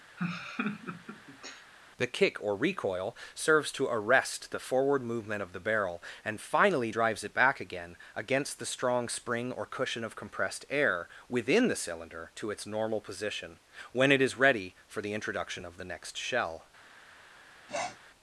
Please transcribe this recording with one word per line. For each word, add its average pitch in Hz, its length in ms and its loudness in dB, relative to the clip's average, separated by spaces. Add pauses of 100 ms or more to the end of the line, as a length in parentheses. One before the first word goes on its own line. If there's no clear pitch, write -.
(2000)
The 123 100 0
kick - 360 2
or 104 140 2
recoil 98 580 -2 (200)
serves 156 380 4
to 135 140 0
arrest 117 640 2
the 98 80 -6
forward 135 420 2
movement 110 420 -4
of 90 100 -8
the 95 80 -8
barrel 98 420 0 (220)
and 107 160 -4
finally 151 500 4
drives 110 340 2
it 104 120 -8
back 127 260 6
again 90 380 -10 (180)
against 127 420 0
the 117 80 -8
strong 123 440 0
spring 120 420 -4
or 104 140 -6
cushion - 360 -4
of 110 140 -8
compressed - 540 -4
air 113 380 0 (200)
within 131 400 4
the 139 80 0
cylinder 82 600 -8
to 110 140 -4
its - 160 -6
normal 107 360 -2
position, 95 560 -6 (340)
when 131 180 6
it 135 120 8
is 110 160 4
ready 117 360 4 (120)
for - 160 -8
the 104 100 -2
introduction 98 540 -4
of 87 120 -14
the 90 80 -10
next 87 320 -10
shell. 87 500 -2 (1600)